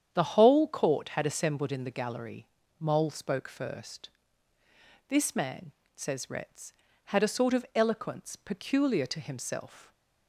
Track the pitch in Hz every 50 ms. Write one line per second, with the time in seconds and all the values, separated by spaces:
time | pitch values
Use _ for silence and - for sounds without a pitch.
0 | _ _ _ 180 160 - - - 220 240 277 302 311 302 - - - 175 143 -
1 | - - - 156 147 147 - - - 156 147 135 147 127 139 131 127 127 120 -
2 | 123 123 117 127 117 110 104 113 113 _ _ _ _ _ _ _ 160 156 151 156
3 | 160 151 - - - - 160 131 - - - - 135 127 - - 117 - - -
4 | - - _ _ _ _ _ _ _ _ _ _ _ _ _ _ - - - _
5 | _ _ 269 294 285 - - 208 147 131 - - 180 151 _ _ _ _ _ -
6 | - - 135 135 - _ - - - _ _ - - - _ _ _ _ _ _
7 | _ - - 202 208 208 - - 254 254 247 247 247 - _ 226 226 226 214 -
8 | - - - - _ - - _ _ - 196 _ - - - 277 285 277 233 160
9 | 127 - - 165 135 - 135 120 - - 131 120 - - - - - _ _ _
10 | _ _ _ _ _